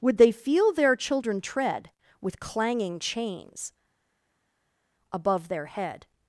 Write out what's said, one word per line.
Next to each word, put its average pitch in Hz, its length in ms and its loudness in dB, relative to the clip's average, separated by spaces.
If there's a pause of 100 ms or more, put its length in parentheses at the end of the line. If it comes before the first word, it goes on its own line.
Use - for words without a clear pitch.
Would 240 160 2
they 233 140 10
feel 339 420 2
their 285 220 4
children 233 460 -4
tread, 190 500 -4 (280)
With - 220 -8
clanging 220 600 -4
chains, - 720 -8 (1400)
above 180 360 0
their 160 180 -6
head? 170 400 -8 (220)